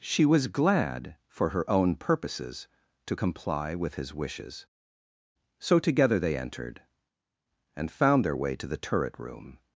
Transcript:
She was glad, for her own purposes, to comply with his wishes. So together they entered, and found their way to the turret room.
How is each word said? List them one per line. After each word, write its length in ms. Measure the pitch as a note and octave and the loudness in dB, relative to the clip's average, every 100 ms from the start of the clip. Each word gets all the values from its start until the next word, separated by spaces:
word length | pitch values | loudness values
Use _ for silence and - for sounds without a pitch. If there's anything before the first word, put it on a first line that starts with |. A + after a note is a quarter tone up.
She 220 | - - | -2 4
was 220 | D3 D#3 B2 | 6 6 2
glad, 680 | C#3 E3 F#3+ D#2 B1+ D#2 - _ | 0 2 2 0 -4 -10 -16 _
for 220 | - E2 | -2 0
her 200 | F#2 - | 0 2
own 260 | G2 F2+ | 4 4
purposes, 720 | D#2+ - D#3+ - - B1+ B1 - _ _ _ | 2 0 0 -2 -8 -10 -10 -16 _ _ _
to 100 | - | -8
comply 640 | G2+ F#2+ E2 - D2+ D2+ | -2 -2 -2 -4 -4 -4
with 200 | F2 E2+ | -4 -4
his 200 | - C#2 | -4 -8
wishes. 500 | D2+ C#2+ - - - - _ _ _ _ _ _ _ _ _ | -6 -8 -8 -12 -14 -20 _ _ _ _ _ _ _ _ _
So 220 | - E3+ | 2 4
together 400 | E3+ C#3 C3 G2+ | 4 4 4 4
they 160 | E2 C2+ | 2 -2
entered, 460 | B1+ - A#1+ A#1 _ _ _ _ _ _ _ _ _ | -6 -8 -10 -10 _ _ _ _ _ _ _ _ _
and 160 | C#2+ D#2+ | -8 -8
found 360 | - C#3 C#3 | 2 4 4
their 100 | F2 | 2
way 220 | C2+ C#2 C2 | 0 -2 -4
to 100 | C2+ | -6
the 80 | |
turret 420 | D2 - G2+ C2+ - | -6 -2 -2 -2 -6
room. 420 | A#1+ A#1 C#2 C2+ _ | -12 -12 -16 -20 _